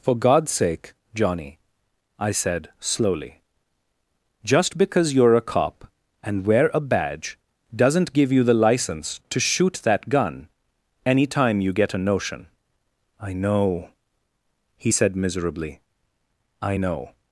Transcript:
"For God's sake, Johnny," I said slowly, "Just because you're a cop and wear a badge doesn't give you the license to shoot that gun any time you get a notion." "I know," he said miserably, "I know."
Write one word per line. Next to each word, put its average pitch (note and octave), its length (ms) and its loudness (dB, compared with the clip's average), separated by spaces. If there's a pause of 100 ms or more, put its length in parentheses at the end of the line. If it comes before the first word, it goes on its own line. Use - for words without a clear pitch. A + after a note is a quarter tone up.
"For B2+ 160 0
God's C#3 340 4
sake, - 420 -4 (200)
Johnny," F2+ 460 -4 (580)
I G#2 140 -4
said F2 380 -4 (100)
slowly, E2+ 640 -4 (1000)
"Just C#3 320 2
because E3+ 380 0
you're A#2+ 220 6
a A#2 60 2
cop - 460 -6 (360)
and G2+ 200 -4
wear A2 300 2
a D#3 60 0
badge E2+ 580 -4 (380)
doesn't C#3+ 360 2
give C#3 200 2
you C3 120 4
the A#2+ 120 4
license A2 640 0 (100)
to - 100 -2
shoot - 440 -2
that G#2+ 260 0
gun F2 400 -2 (560)
any C3 220 2
time A#2+ 340 0
you F#2+ 100 0
get G2+ 220 0
a G2+ 60 -6
notion." F#2+ 480 -4 (720)
"I G2+ 140 -10
know," F#2+ 560 -2 (840)
he - 160 -4
said G2 280 0
miserably, E2+ 640 -6 (800)
"I G2+ 160 -4
know." F2 380 -4 (180)